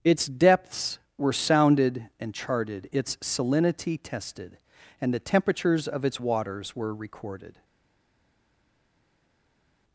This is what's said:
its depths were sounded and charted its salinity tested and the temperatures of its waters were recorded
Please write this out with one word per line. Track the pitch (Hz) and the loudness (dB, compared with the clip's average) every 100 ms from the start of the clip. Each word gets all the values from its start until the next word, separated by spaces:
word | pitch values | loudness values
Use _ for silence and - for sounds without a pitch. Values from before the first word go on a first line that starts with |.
its | 165 165 | 4 2
depths | - 127 175 185 - - - - _ - | 0 4 6 6 2 -10 -10 -10 _ -2
were | 139 | -2
sounded | 123 - 156 151 143 131 127 113 _ | 0 2 6 6 6 4 -2 -14 _
and | 113 | -10
charted | 104 - 123 110 101 95 | -10 -4 -2 -2 -8 -4
its | 139 123 - | -4 -4 -10
salinity | - - 123 147 170 165 - 160 | -6 -4 0 2 2 0 -6 -8
tested | - 117 - - 90 - _ _ - _ | -8 -12 -12 -14 -16 -18 _ _ -20 _
and | 127 | -2
the | 123 | -2
temperatures | - 196 - - 180 165 147 | 2 2 2 0 2 0 0
of | 143 | -2
its | 135 - | -4 -2
waters | 120 110 104 98 95 | -2 -2 -2 -8 -10
were | - 110 | -6 -6
recorded | 107 107 - 110 95 85 - _ _ _ _ _ _ _ _ _ _ _ _ _ _ _ _ _ _ _ _ _ _ _ | -6 -12 -12 -12 -12 -16 -20 _ _ _ _ _ _ _ _ _ _ _ _ _ _ _ _ _ _ _ _ _ _ _